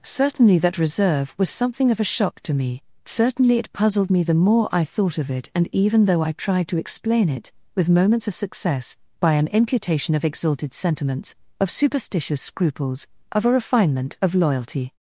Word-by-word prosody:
Certainly 265 -8 +4
that 175 +1 0
reserve 160 -3 +1
was 195 -2 +3
something 245 +1 +1
of 225 - -2
a 215 - +1
shock 205 -1 0
to 150 - -3
me, 130 -1 -4 0.2
certainly 245 +1 +2
it 230 - -8
puzzled 205 -2 0
me 180 -2 +2
the 165 0 -1
more 210 +7 +3
I 175 -2 +1
thought 175 0 -3
of 140 - -4
it 130 -1 -6
and 175 -1 0
even 210 +2 +3
though 175 -4 +2
I 160 - -2
tried 180 +1 -2
to 175 - -2
explain 225 +3 0
it 130 -5 -6 0.2
(with 180 -3 0
moments 205 +6 +3
of 190 - -6
success) 175 -9 -2 0.2
by 165 -2 +3
an 150 +1 +1
imputation 210 - 0
of 150 - -2
exalted 150 -3 -2
sentiments, 145 -6 -2 0.2
of 195 - 0
superstitious 190 - +1
scruples, 140 -6 -2 0.2
of 210 +1 0
a 240 - +3
refinement 200 - 0
of 190 -1 0
loyalty. 135 -5 -1
180 Hz, 185 wpm, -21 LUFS, 150-215 Hz, 0.2 s, Certainly